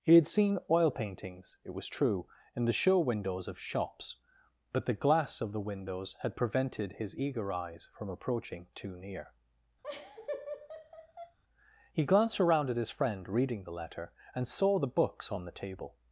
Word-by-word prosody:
He 165 - +10
had 170 -2 +11
seen 200 +4 +4
oil 165 0 +6
paintings, 95 -6 -6
it - - -13
was - - -5
true, - - +1 0.3
in 120 - 0
the 115 - +4
show 185 - +5
windows 100 - 0
of - - -7
shops, - - -3 0.6
but - - -1
the - - +2
glass 150 +5 +4
of 110 -3 -2
the 110 - -3
windows 95 -2 -5
had - - -3
prevented 120 -5 0
his 105 -1 -5
eager 125 -7 -2
eyes 85 -1 -6
from 105 - -7
approaching 95 -3 -4
too 95 -2 -8
near. 95 -3 -10 2.6
He 155 -4 +1
glanced 215 +5 +5
around 160 -7 +5
at 120 - 0
his 115 - -1
friend 105 - -1
reading 120 -1 0
the - - -10
letter 85 -1 -8 0.2
and 125 -1 -2
saw 195 -1 +4
the 140 - +1
books 120 - 0
on 95 -3 -3
the 85 - -10
table. 95 -10 -9
115 Hz, 170 wpm, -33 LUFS, 95-145 Hz, 2.6 s, had